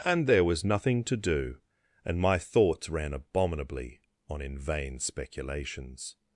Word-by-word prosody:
And 175 Hz, -3 st, +3 dB
there 130 Hz, -, +7 dB
was 85 Hz, -1 st, +1 dB
nothing 120 Hz, +5 st, +2 dB
to 125 Hz, +2 st, 0 dB
do, 70 Hz, -, -1 dB, 0.5 s
and 85 Hz, +1 st, -2 dB
my 95 Hz, 0 st, +4 dB
thoughts 85 Hz, -, +3 dB
ran 75 Hz, -3 st, -3 dB
abominably 70 Hz, -4 st, -3 dB, 0.3 s
on 75 Hz, -1 st, -7 dB
in 70 Hz, 0 st, -8 dB
vain 70 Hz, -2 st, -4 dB
speculations. 65 Hz, -1 st, -6 dB
75 Hz, 140 wpm, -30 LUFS, 70-95 Hz, 0.5 s, there